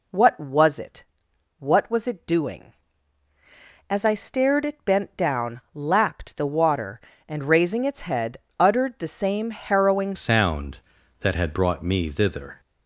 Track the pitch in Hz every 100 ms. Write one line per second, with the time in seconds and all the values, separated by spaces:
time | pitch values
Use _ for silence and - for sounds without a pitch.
0 | _ 185 240 - 143 139 156 - - -
1 | - _ _ _ _ _ 139 180 - 226
2 | 247 190 - 170 139 90 - _ _ _
3 | _ _ _ _ _ - - _ _ 202
4 | 220 214 - 262 262 285 294 - - 196
5 | - - 170 127 117 120 _ 151 147 196
6 | 208 - - - 143 151 160 143 98 107
7 | - _ - 151 139 160 175 226 269 -
8 | 175 127 113 - _ - 185 220 262 -
9 | 160 - 196 208 226 214 - 196 196 196
10 | 196 190 - 113 95 76 71 67 _ _
11 | _ _ 98 87 82 78 90 85 85 95
12 | 80 73 101 71 69 - _ _